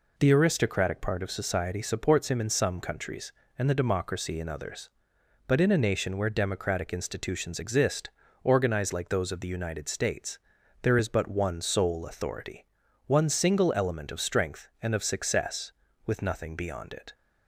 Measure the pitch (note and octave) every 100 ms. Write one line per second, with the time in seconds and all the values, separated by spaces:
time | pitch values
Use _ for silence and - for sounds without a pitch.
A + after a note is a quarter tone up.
0 | _ _ C#3+ C#3 E3 - A2+ - F#2 -
1 | - F#2 F#2 - - F#2+ F2 G2+ - A2
2 | - D3+ - B2 G#2+ - G2 F2+ - D#2+
3 | - - - _ _ - C3 C#3 B2+ F#2
4 | - F2+ - D#2+ D#2+ D2 - - - _
5 | _ _ _ _ - C3 F#3+ F#3 G#2+ F#2+
6 | F#2 F#2+ G#2+ G#2+ G2 F#2+ - F#2 E2+ F2+
7 | - - - F2 - E2 F#2 B2 B2+ -
8 | - _ _ _ - C3 B2+ G#2+ G2 F2+
9 | F2 F#2+ F#2 F2+ F2+ F2+ E2+ D#2+ D2+ -
10 | A#2 - - - _ _ _ _ B2 B2
11 | A2 A2 - G2+ G2 E2+ - - F2+ E2
12 | E2+ - C#2+ - - - _ _ _ _
13 | - C#3+ D#3+ - F3 G3 F3 G2+ F#2+ D#2+
14 | C#2+ - - A#2+ D#2+ - - _ A2+ G#2+
15 | - - - G2+ - - - _ _ _
16 | - G#2+ G2 E2 D#2 D#2+ E2+ B1+ - -
17 | - - _ _